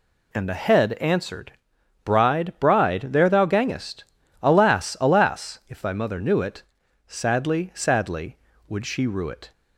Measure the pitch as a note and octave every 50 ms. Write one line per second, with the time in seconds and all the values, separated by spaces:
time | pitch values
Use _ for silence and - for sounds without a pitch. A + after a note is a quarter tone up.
0 | _ _ _ _ _ _ _ G#2+ F#2+ F#2 F2+ - - - A3 E3+ A2+ G#2 A2+ -
1 | - D#3 F3 F3+ - - - - - - _ _ _ _ _ _ _ _ _ _
2 | _ G#2 G#2 A2 A#2 B2 C#3 D#3+ F3 F3 - _ - D3 F#3+ A3 D#3 F#2 F2 G2
3 | - C3+ C3 D3 E3+ F#3 F#3+ G3 G3 E3 F#3+ G#3 B3+ B3 - - - - - -
4 | - _ _ _ _ _ _ _ - C3+ D#3+ F#3+ G#3+ G#3 B2 F2+ - - - -
5 | C3 C3+ E3+ G3+ F#3 E2+ - - - - - - _ _ - - - G2+ F#2+ G2+
6 | A2+ A2 G2+ F2+ G2 D#3 G3+ C#3+ F2+ G2+ - - _ _ _ _ _ _ _ _
7 | _ _ - - - A#2 A#2 B2+ C3+ D3+ D#3+ D#3+ F3+ F#3 _ - - - C3 A2+
8 | G2 F#2+ F2 D#2+ E2 D#2 - _ _ _ _ _ _ _ G#2 G2+ - - - -
9 | C3 A#2+ G2 F#2+ F2 D2 A#1 _ - - _ _ _ _ _